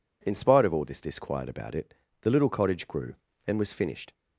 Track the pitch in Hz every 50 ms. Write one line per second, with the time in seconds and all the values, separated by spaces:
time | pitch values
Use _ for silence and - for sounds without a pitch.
0 | _ _ _ _ _ 104 101 - - 127 131 139 120 95 82 78 73 69 69 -
1 | - 80 - - - - 73 67 64 64 - - 52 55 - 80 - _ - _
2 | _ _ _ _ _ 113 123 147 143 131 - - 101 95 92 85 - - - 73
3 | 62 60 - _ _ _ _ _ _ - 104 107 104 - - - 101 78 - -
4 | - - _ _ _ _ _